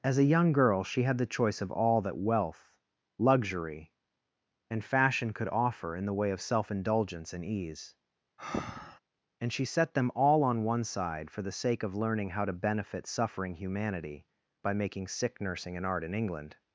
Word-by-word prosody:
As 135 0 +2
a 140 - +8
young 165 +4 +6
girl 125 -10 +5
she 125 +6 0
had 130 0 +2
the 120 -4 -1
choice 110 -4 +1
of 95 -2 -4
all 115 0 +4
that 100 -2 -5
wealth, 100 -3 -1 0.4
luxury, 90 - +2 0.8
and 110 -2 -4
fashion 130 -1 +3
could 110 +1 -4
offer 115 -8 -1
in 95 +3 -4
the 100 - -1
way 100 0 +1
of 95 -2 -5
self 110 -4 0
indulgence 95 -4 -1
and 85 -1 -8
ease, 90 -7 -6 1.5
and 120 0 -2
she 130 +4 -1
set 165 +4 +1
them 125 -3 +2
all 145 +4 +6
on 120 -4 +2
one 115 +1 +1
side 85 -8 -4
for 105 - -7
the 100 -1 -6
sake 120 -2 0
of 100 -3 -4
learning 110 -3 -1
how 100 +2 -1
to 100 - -1
benefit 105 +3 -3
suffering 95 -2 -2
humanity 95 -6 -5 0.4
by 100 - 0
making 100 -2 -3
sick 125 +4 -3
nursing 90 -2 -5
an 90 - -5
art 90 -3 -1
in 85 +4 -6
England. 85 -9 -4
105 Hz, 185 wpm, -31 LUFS, 95-120 Hz, 1.5 s, a